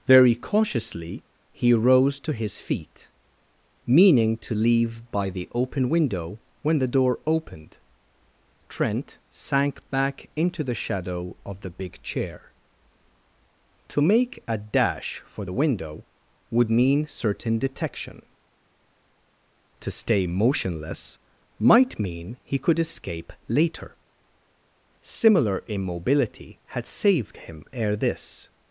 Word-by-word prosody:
Very 130 Hz, -2 st, +8 dB
cautiously 120 Hz, -, -2 dB, 0.3 s
he 120 Hz, 0 st, +3 dB
rose 130 Hz, +4 st, +4 dB
to 155 Hz, -, -3 dB
his 110 Hz, -4 st, -3 dB
feet, -, -, -7 dB, 0.8 s
meaning 125 Hz, -, +6 dB
to 115 Hz, -, -6 dB
leave 115 Hz, +1 st, 0 dB
by 100 Hz, -1 st, -1 dB
the 90 Hz, -1 st, -7 dB
open 125 Hz, +1 st, -1 dB
window 110 Hz, -, -1 dB, 0.2 s
when 155 Hz, 0 st, +2 dB
the 130 Hz, -, +1 dB
door 130 Hz, -1 st, +1 dB
opened. 155 Hz, -, -4 dB, 0.9 s
Trent -, -, -3 dB
sank 140 Hz, 0 st, 0 dB
back 135 Hz, 0 st, -2 dB
into 170 Hz, +1 st, -1 dB
the 125 Hz, -3 st, -3 dB
shadow 90 Hz, -3 st, -5 dB
of 100 Hz, -1 st, -9 dB
the 95 Hz, -, -8 dB
big 90 Hz, 0 st, -10 dB
chair. -, -, -7 dB, 1.4 s
To 145 Hz, -, -1 dB
make 230 Hz, -, +2 dB
a 115 Hz, -1 st, -1 dB
dash 105 Hz, 0 st, -1 dB
for -, -, -9 dB
the 90 Hz, -, -7 dB
window 105 Hz, -, -2 dB, 0.5 s
would 115 Hz, -1 st, +2 dB
mean 135 Hz, +6 st, +3 dB
certain 115 Hz, -3 st, -1 dB
detection. 135 Hz, +1 st, -5 dB, 1.6 s
To -, -, -4 dB
stay 100 Hz, -5 st, +2 dB
motionless 90 Hz, -, 0 dB, 0.4 s
might 250 Hz, -, +5 dB
mean 90 Hz, +3 st, -6 dB
he 135 Hz, -, -3 dB
could 165 Hz, +4 st, +1 dB
escape 85 Hz, -, -1 dB, 0.2 s
later. 160 Hz, +8 st, -1 dB, 1.0 s
Similar 155 Hz, -, +4 dB
immobility 100 Hz, +6 st, -2 dB
had -, -, -6 dB
saved 180 Hz, -, +5 dB
him 80 Hz, -2 st, -14 dB
ere 105 Hz, -4 st, -1 dB
this. -, -, -2 dB
120 Hz, 115 wpm, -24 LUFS, 100-140 Hz, 1.6 s, Very